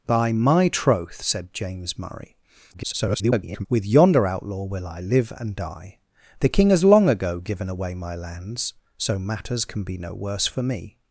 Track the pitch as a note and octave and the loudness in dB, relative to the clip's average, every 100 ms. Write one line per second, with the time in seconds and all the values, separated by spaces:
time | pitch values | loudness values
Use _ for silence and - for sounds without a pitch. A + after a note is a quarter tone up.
0 | - A#2 A#2 A2+ B2 E3+ F3+ - - G2+ | 0 0 2 2 4 4 4 2 2 2
1 | E2+ - - G2 F2 - F#2+ F#2 F2 - | 0 -8 -6 -6 -6 -8 -8 -6 -8 -8
2 | F2+ - - _ _ _ _ - - - | -10 -10 -16 _ _ _ _ -12 -8 -4
3 | G2 - A2 A#2 E2 - G2 A#2 G2 C3 | -2 0 0 0 -4 -10 -2 -2 4 6
4 | F#3 D3 F#2+ F#2+ G2+ G2 G2 F#2+ F2+ E2+ | 8 6 2 -2 -6 -8 -6 -6 -8 -8
5 | F#2 C3 A2+ - A2+ G2 E2 - F#2 _ | 0 2 2 -6 -8 -6 -8 -10 -16 _
6 | _ _ _ - C#3 - G3+ F#3 F#3+ G#3+ | _ _ _ -2 2 4 6 6 8 8
7 | F#3+ G#2 F#2 F2 F2+ F#2+ F#2+ F#2 F#2 F2+ | 6 2 -2 -4 -6 -4 -4 -4 -6 -6
8 | F2 F2 F2 E2+ F#2 A#2+ - - _ _ | -8 -8 -10 -10 -10 -8 -8 -10 _ _
9 | - G2 F#2+ G#2+ - B2 - G#2+ F#2 F#2 | -4 -2 -2 -6 -4 -6 -4 -6 -6 -6
10 | E2+ G2 G2+ G2+ - - B2+ A2 F2+ _ | -8 -8 -6 -4 -4 -2 -4 -4 -8 _
11 | _ | _